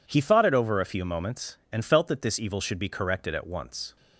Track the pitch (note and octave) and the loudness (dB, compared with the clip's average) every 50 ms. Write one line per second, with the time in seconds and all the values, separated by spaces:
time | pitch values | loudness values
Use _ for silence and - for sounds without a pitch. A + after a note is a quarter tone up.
0 | _ _ - D3+ C#3 - G#3+ A3+ A3 F#3+ C#3 B2+ A#2 A2 G#2+ G2 F2+ - - F#2+ | _ _ 0 0 4 6 6 6 6 6 4 4 2 2 0 0 0 0 -4 -6
1 | F2+ F2+ E2+ E2 F2 G#2 B2 - - - - _ _ _ - A2+ A2 - D#3+ D#3 | -4 -4 -4 -4 -4 -6 -6 -8 -12 -14 -14 _ _ _ -6 -6 2 4 4 4
2 | E3+ - D#3 - - A2+ - - A2+ G2+ G2 G2 - - G#2 F2 G2+ F#2+ - - | 4 2 -4 -4 -2 -4 -4 -4 -6 -4 -4 -4 -4 -4 -4 -4 -6 -6 -4 -4
3 | G2+ F2+ F#2 F#2 - F2+ D#2 D2+ - E2 F2 E2+ B1+ B1 - - - - _ _ | -2 -2 -2 -4 -4 -6 -6 -6 -6 -6 -8 -8 -8 -10 -12 -14 -14 -14 _ _
4 | _ _ _ | _ _ _